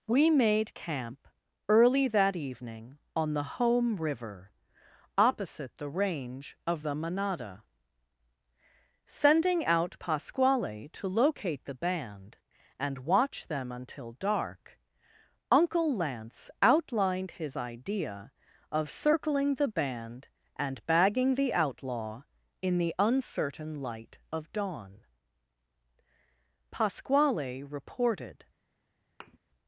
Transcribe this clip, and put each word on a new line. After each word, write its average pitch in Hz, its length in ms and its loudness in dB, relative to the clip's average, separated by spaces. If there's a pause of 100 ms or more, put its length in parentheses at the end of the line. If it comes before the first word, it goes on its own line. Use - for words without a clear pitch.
We 285 220 6
made 220 440 4
camp 131 540 -6 (420)
early 254 380 6
that 196 280 4
evening 123 640 -8 (180)
on 156 180 2
the 147 280 -4
home 240 360 2
river, 117 540 -6 (680)
opposite 202 600 0
the 147 120 -6
range 143 760 -4
of 156 200 -2
the 147 120 -2
manada. 160 720 -4 (1400)
Sending 320 600 2
out 170 360 0
Pasquale 165 920 -2
to - 200 -8
locate 196 560 0
the 135 120 -8
band 113 640 -6 (400)
and 135 280 -4
watch 208 400 2
them 135 240 -4
until 123 420 -10
dark, 127 680 -4 (680)
Uncle 330 440 4
Lance 127 560 -4 (100)
outlined 196 720 2
his 151 240 -6
idea 123 760 -6 (400)
of 156 180 0
circling 285 640 2
the 277 140 2
band 123 580 -4 (300)
and 135 300 -4
bagging 208 500 4
the 277 180 0
outlaw 123 680 -2 (360)
in 180 180 2
the 170 200 0
uncertain 160 840 -2
light 117 380 -8 (140)
of 160 200 -6
dawn. 120 520 -6 (1700)
Pasquale 226 920 0
reported 143 840 -4 (1200)